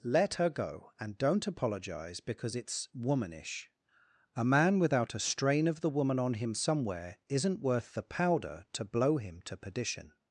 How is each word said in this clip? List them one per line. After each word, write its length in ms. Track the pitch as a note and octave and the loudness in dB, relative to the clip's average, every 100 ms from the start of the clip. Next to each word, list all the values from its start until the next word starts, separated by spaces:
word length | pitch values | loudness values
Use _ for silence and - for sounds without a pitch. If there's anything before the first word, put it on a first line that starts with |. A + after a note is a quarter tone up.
"Let 320 | A#2+ D3 G3 | 2 2 2
her 160 | - F3 | 0 -2
go, 440 | C#3+ F2+ D2 - _ | 0 -6 -6 -16 _
and 180 | G#2+ G#2 | -12 -2
don't 300 | C3+ G3 G#3 | 0 0 -2
apologize 720 | E3 B2 G2+ F#2 D#2 E2 F2+ | -2 -2 -2 -8 -10 -10 -10
because 340 | - A2 A#2 | -8 -6 -6
it's 340 | A#2+ A2+ - - | -6 -8 -10 -10
womanish. 760 | C3+ A#2 C#3+ F#2 D#2+ - - - _ _ _ _ _ _ | -8 -2 0 0 -2 -10 -12 -14 _ _ _ _ _ _
A 100 | - | 0
man 340 | A#2+ C#3 E3+ G3 | 4 6 6 6
without 360 | E3 C3 A#2 | 4 4 2
a 40 | A2 | -2
strain 480 | - - C#3 D3 D#3+ | -4 0 2 4 2
of 140 | D#3+ | 2
the 80 | E3 | -2
woman 300 | C#3 C3+ C3 | 2 2 2
on 160 | B2+ | 0
him 180 | A2 A#2 | 0 -2
somewhere 640 | G#2+ - D3+ A2+ F2 F2 F#2 _ | -2 0 0 0 -4 -8 -14 _
isn't 300 | C#3 F#3+ F#3 | 0 0 0
worth 340 | C3+ B2 - | 0 0 -2
the 80 | - | -10
powder 640 | - - F3+ E3+ D2+ D#2 - | -6 0 2 2 0 -10 -12
to 120 | - | -10
blow 320 | G#2+ A#2 C3 D#3 | -2 2 2 2
him 240 | G#2 E2+ | -2 -12
to 140 | - F#2 | -12 -12
perdition. 560 | G2+ F#2 A#2 - E2 _ _ | -8 -6 -4 -6 -12 _ _